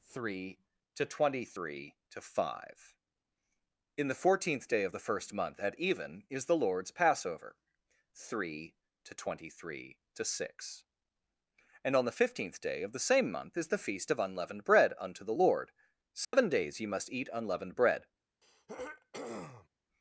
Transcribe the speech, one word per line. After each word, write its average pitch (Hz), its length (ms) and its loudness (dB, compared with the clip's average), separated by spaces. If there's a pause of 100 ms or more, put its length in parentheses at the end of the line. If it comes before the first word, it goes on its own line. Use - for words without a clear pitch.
Three 95 560 -6 (360)
to 143 100 2
twenty 135 520 0
three 73 420 -6 (140)
to - 100 -10
five - 760 -4 (1000)
In 147 100 0
the 131 80 0
fourteenth 180 540 2
day 104 160 2
of 87 80 -2
the 90 80 -8
first 101 340 -4
month 87 260 -2
at 101 200 -2
even 101 500 -2
is 135 160 -6
the 170 100 4
LORD's 95 360 0
passover. 131 640 0 (560)
Three 82 600 -6 (300)
to - 100 -16
twenty 82 460 -8
three 65 380 -10 (140)
to - 120 -6
six - 600 -6 (960)
And 135 120 2
on 127 100 6
the 117 60 0
fifteenth 127 500 0
day 73 220 -4
of 107 100 -6
the 127 60 -8
same 247 320 2
month 71 260 -8
is 165 120 -4
the 208 120 -2
feast 98 300 -6
of 135 80 0
unleavened 95 440 -4
bread 196 360 8
unto 92 260 -8
the 110 80 -2
LORD: 120 400 4 (420)
seven - 360 2
days 92 320 0
ye 107 60 -2
must 98 220 -2
eat 127 240 -6
unleavened 98 440 -4
bread. 117 320 4 (1900)